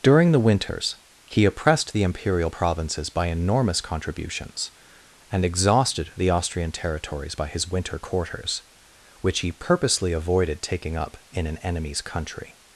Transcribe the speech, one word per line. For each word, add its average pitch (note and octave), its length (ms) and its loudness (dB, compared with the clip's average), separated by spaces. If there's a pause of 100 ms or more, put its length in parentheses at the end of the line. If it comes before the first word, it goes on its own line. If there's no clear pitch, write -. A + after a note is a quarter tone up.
During D#3+ 280 8
the D3+ 80 6
winters, G#2+ 560 2 (300)
he G#2+ 200 4
oppressed - 480 2
the G#2+ 80 0
imperial F2+ 480 0
provinces D#2+ 640 -2
by F2 180 0
enormous F2+ 540 0
contributions, - 880 -8 (600)
and F#2 140 2
exhausted F#2 720 2
the F#2 140 2
Austrian F2 400 0
territories D2+ 640 -6
by D2+ 140 -6
his D#2+ 200 -6
winter F2+ 300 -4
quarters, - 640 -6 (600)
which F#2+ 180 0
he F2 120 -2
purposely B2 600 0
avoided E2 480 0
taking E2 360 -4
up D#2 200 -6 (140)
in F2 160 -4
an D#2 120 -4
enemy's D#2+ 440 -4
country. - 540 -8 (180)